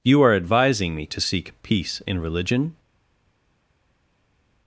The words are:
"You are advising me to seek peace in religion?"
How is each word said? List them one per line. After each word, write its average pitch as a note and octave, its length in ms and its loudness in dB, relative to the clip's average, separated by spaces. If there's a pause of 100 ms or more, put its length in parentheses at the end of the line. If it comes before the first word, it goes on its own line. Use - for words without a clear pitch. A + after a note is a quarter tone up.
"You C#3 200 6
are A#2 120 6
advising G2+ 600 0
me D#2 100 -8
to - 160 -10
seek - 400 -6
peace - 460 -4
in F#2+ 100 -4
religion?" F2+ 580 -4 (1900)